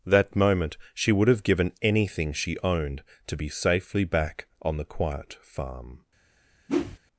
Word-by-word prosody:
That 100 0 +5
moment 95 -6 +3 0.2
she - - +2
would 105 0 +4
have 125 -5 +5
given 90 -2 +2
anything 105 -8 +1
she 80 +1 -2
owned 80 -7 -2 0.2
to - - -5
be 75 0 -6
safely 90 +6 +1
back 80 -4 -2
on 80 -1 -2
the 75 - -6
quiet - - -6
farm. 65 -1 -11
85 Hz, 140 wpm, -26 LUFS, 75-100 Hz, 0.2 s, That